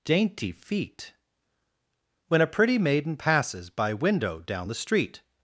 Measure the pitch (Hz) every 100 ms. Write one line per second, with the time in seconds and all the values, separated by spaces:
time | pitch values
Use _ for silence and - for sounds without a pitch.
0 | - 165 214 - 101 - - 208 139 -
1 | - _ _ _ _ _ _ _ _ _
2 | _ _ _ 165 156 - 226 247 160 143
3 | 147 147 160 156 - 92 87 - 107 107
4 | 170 196 104 80 85 95 90 117 - 214
5 | 107 - _ _